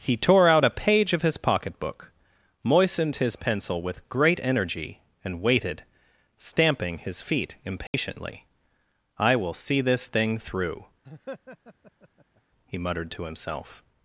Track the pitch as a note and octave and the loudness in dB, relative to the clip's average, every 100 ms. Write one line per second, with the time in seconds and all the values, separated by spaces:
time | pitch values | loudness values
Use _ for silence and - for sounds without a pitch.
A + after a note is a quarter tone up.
0 | - A#2 - F#3+ F3 D#3+ C3 - - G#3+ | -2 0 6 8 8 6 4 2 2 2
1 | G3+ E3+ E3 - - G2 F#2+ - D#2+ - | 2 0 0 0 0 0 -2 -8 -8 -8
2 | - _ _ _ _ _ A2+ D#3 F#3 - | -20 _ _ _ _ _ 2 4 4 0
3 | D#3+ C3+ B2 - - G#2 - F2 F2 - | -2 0 -2 -2 -4 -4 -4 -4 -4 -8
4 | _ B2+ D#3 F3 B2+ B2+ F2+ E2+ D#2 - | _ 2 2 2 0 -2 -2 -6 -8 -12
5 | _ _ F#2+ F2 G#2+ B2+ F2+ - - _ | _ _ -10 -2 2 2 0 -8 -14 _
6 | _ _ _ _ - - D#3+ C#3+ F2+ E2+ | _ _ _ _ -4 2 2 2 -4 -6
7 | - F2+ - D3 E2+ - - F#2+ - - | -8 -8 -4 -4 -4 -10 -10 -10 -6 -6
8 | - - F2 - _ _ _ _ _ _ | -6 -8 -12 -14 _ _ _ _ _ _
9 | _ - A2 B2+ F2+ E2 - C#3 B2+ B2+ | _ 0 2 2 0 -4 -2 0 2 0
10 | - A2 A2 - - F#2+ F2 - - _ | 0 0 0 -2 -4 -4 -4 -6 -14 _
11 | C3+ D#3 - B3+ - A#3+ A#3 _ G3+ _ | -20 -18 -14 -16 -16 -20 -20 _ _ _
12 | G#3 _ _ _ _ _ _ F#2 F2 E2 | _ _ _ _ _ _ _ -6 -4 -4
13 | E2 - E2 D#2+ - D2+ - - _ _ | -6 -8 -8 -8 -8 -8 -10 -20 _ _